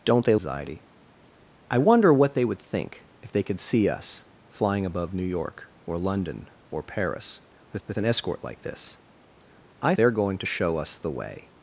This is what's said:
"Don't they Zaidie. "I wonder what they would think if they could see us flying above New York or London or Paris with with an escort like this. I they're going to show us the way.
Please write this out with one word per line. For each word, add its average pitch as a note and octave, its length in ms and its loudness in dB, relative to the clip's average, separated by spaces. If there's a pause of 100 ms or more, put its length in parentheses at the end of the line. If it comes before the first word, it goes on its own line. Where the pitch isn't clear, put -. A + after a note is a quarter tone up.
"Don't A#2 200 4
they A2 120 6
Zaidie. C#2+ 440 -6 (880)
"I B2 80 2
wonder G3+ 340 6
what C#3 220 6
they B2 120 2
would G#2 140 -2
think - 460 -6 (160)
if - 100 -18
they G2+ 120 0
could F#2+ 160 -4
see G#2+ 280 2
us - 360 -6 (240)
flying G2+ 380 0
above F2 280 -4
New F#2 100 -2
York F2+ 480 -6 (140)
or E2+ 120 -4
London F2+ 520 -4 (220)
or D2+ 120 -6
Paris - 580 -6 (300)
with G#2 140 -8
with G#2 120 -6
an G#2 80 -2
escort - 380 -2
like A#1+ 180 -14
this. - 360 -12 (840)
I D3+ 120 2
they're A#2+ 160 6
going G2+ 280 0
to - 80 -6
show E2+ 340 0
us D2+ 180 -6
the E2+ 140 -6
way. G#1 400 -10 (120)